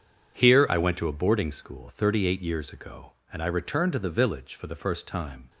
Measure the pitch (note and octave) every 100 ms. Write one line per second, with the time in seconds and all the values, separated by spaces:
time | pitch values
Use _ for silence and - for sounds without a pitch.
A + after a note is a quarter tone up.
0 | _ _ _ - B2 B2+ C#3 F2 F2 F2
1 | E2 D2 F2+ A2 D#2+ - - C2+ B1+ -
2 | G#2+ G#2+ F#2 F#2 E2+ E2 D2 D2 - C#2
3 | C#2+ _ _ D#2+ E2 F2 - D3 F3+ C#3
4 | F#2+ E2 B2 D#2 C#2+ - D#2+ E2+ G2 E2+
5 | - F#2 D2+ C2 C2 _